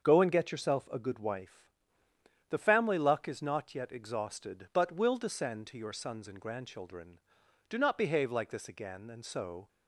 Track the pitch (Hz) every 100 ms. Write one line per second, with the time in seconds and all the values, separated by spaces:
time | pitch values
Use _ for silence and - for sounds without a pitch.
0 | - 160 185 170 - 151 - 135 - 120
1 | 117 120 104 98 92 _ _ _ _ _
2 | _ _ _ _ _ 151 - 214 233 185
3 | 143 151 - 135 147 147 - 139 123 123
4 | 107 117 104 - 104 95 92 180 175 165
5 | 233 254 - - 139 110 110 123 110 -
6 | 139 113 104 95 110 120 123 - 90 90
7 | 85 87 _ _ _ _ _ 226 285 -
8 | 185 156 131 120 107 110 - 95 101 92
9 | 107 117 113 143 92 87 98 _